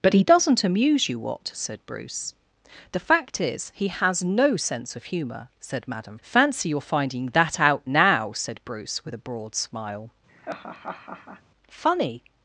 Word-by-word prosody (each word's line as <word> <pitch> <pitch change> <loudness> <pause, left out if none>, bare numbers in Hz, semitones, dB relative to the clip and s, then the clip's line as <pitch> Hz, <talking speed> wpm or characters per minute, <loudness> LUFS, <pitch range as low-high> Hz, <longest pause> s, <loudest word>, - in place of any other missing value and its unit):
'But 190 +1 +5
he 195 -1 +7
doesn't 330 - +6
amuse 240 - +3
you 120 -2 -4
what?' 115 - -7
said - - -6
Bruce. - - -8 0.6
'The 185 - -3
fact 320 - +2
is, - - -4
he 200 - -2
has 185 0 0
no 245 +9 +3
sense 125 -8 -4
of 120 - -14
humour,' 135 -8 -7
said 135 -1 -8
Madame. 110 -4 -10
'Fancy 245 - +3
your 145 -2 -2
finding 130 -4 -3
that 165 +6 +2
out 145 -2 +4
now!' 135 - +4
said 115 -1 -6
Bruce, 110 -4 -7
with - - -10
a - - -8
broad 110 -2 -11
smile. 110 -1 -6 1.6
'Funny! 305 - -1
150 Hz, 155 wpm, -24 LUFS, 120-200 Hz, 1.6 s, he